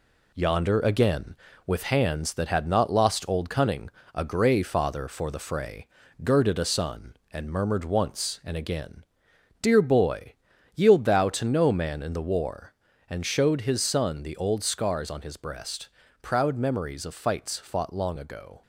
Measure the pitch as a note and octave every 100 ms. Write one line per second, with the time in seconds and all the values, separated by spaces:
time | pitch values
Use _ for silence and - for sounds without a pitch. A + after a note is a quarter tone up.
0 | _ _ _ - F2 E2+ F2 G#2+ - A2
1 | A2+ D2+ - - - - - F2+ - C#3
2 | G#2 D#2 D#2 - E2 E2 D#2 G2 - G#2
3 | A2 - - F#2 F2 - C3+ C#2+ G#1+ _
4 | - - D#2+ F2 A#2 B2 F2+ F2 D2 D2
5 | C2+ - D#2 C#2 - D#2 A#1+ G#1 - _
6 | - - E2 C#3 A2+ E2+ E2+ - D#2+ A1+
7 | A1 - _ D#2 D2+ F2 G#2 G#2 E2+ G#2
8 | F#2 - - - - E2 D#2 E2 G1+ G1+
9 | - _ _ _ _ _ A3+ A3+ C#3+ C3
10 | E2+ A#1+ - _ _ _ _ - G#3 F#3
11 | A2 G2 G2 - A#2 D3 D#3+ F#2 D#2+ D2
12 | D2+ E2 D#2+ F#2 C#2+ - - _ _ _
13 | _ F2 F2 - C#3+ D3+ A#2 B2 - C#3+
14 | G#2 D2+ D2 E2+ F#2+ G#2+ - - G#2+ E2
15 | D2 D2 D2 C#2+ D#2 B1 - - - _
16 | _ _ - B2 D3 B2+ C3 A#2+ D#2 C#2
17 | E2 - - F#2+ - - - F#2 E2 F#2+
18 | F#2 D2+ C#2+ A1 G1+ G1+